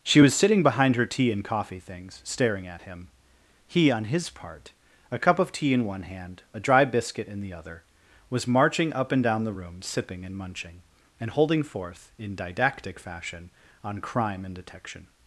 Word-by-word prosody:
She 150 - +8
was 140 -3 +10
sitting 200 -1 +5
behind 135 -3 +4
her 120 0 +2
tea 125 -1 0
and 100 -2 -5
coffee 105 -4 -5
things, 90 0 -16
staring 105 -8 -1
at 85 -1 -15
him: 90 -2 -16 0.6
he, 165 -5 +4
on 110 -3 -2
his 165 +9 -3
part, - - -17 0.4
a - - -5
cup 175 +1 +4
of 185 - +1
tea 145 -5 0
in 125 -1 +2
one 95 -3 -8
hand, 90 0 -15
a 110 - -11
dry 130 +5 +6
biscuit 115 -4 -3
in 100 0 -10
the 100 -1 -10
other, 85 -1 -15 0.5
was 125 -1 -3
marching 150 +5 +3
up 130 +1 -3
and 130 -2 +3
down 110 -2 +1
the 110 -1 -4
room 90 -1 -13
sipping 95 -1 -6
and 95 +1 -11
munching, 90 -2 -11 0.4
and 115 0 -7
holding 155 +1 +2
forth, 90 -11 -12
in 100 -3 -10
didactic 90 -2 -3
fashion, 85 +1 -12 0.3
on 105 0 -8
crime 100 -4 -4
and 95 - -12
detection. 90 0 -16
105 Hz, 195 wpm, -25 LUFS, 90-130 Hz, 0.6 s, was